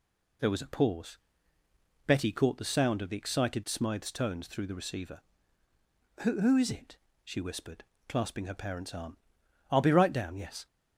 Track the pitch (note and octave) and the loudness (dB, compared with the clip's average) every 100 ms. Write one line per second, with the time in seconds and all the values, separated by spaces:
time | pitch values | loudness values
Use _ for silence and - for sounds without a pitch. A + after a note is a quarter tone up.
0 | _ _ _ _ A2 G2 - - C3+ E2 | _ _ _ _ 0 0 -4 0 2 2
1 | - - _ _ _ _ _ _ _ _ | -10 -20 _ _ _ _ _ _ _ _
2 | - C#3 A2+ - C3 - A2 - C3 G#2 | 2 4 4 2 2 2 -2 2 2 0
3 | G2 G#2 - - A#2+ A#2 - - A2 G#2 | -4 -6 -4 0 0 -2 -6 -2 -2 -2
4 | - - A#2+ F2 F2 - G2 F2+ - F#2+ | -6 -4 -4 -4 -8 -8 -6 -8 -8 -8
5 | F2 D#2+ _ _ _ _ _ _ _ _ | -8 -14 _ _ _ _ _ _ _ _
6 | _ - A3 G3+ A3 C4 A#3 - - - | _ -2 0 2 4 4 2 -4 -10 -20
7 | _ _ - - F2 - - D#2+ - _ | _ _ -8 -6 -6 -8 -12 -18 -20 _
8 | - C3 G#2+ - F#2+ G2 G#2 F2+ F#2 F2 | -4 -2 -2 -6 -8 -6 -6 -6 -8 -10
9 | E2 - _ _ _ _ _ C3+ D3 D#3+ | -10 -14 _ _ _ _ _ 4 6 8
10 | F#3+ C3+ F2 F#2+ F#2 - - _ _ | 6 2 -4 -8 -10 -12 -16 _ _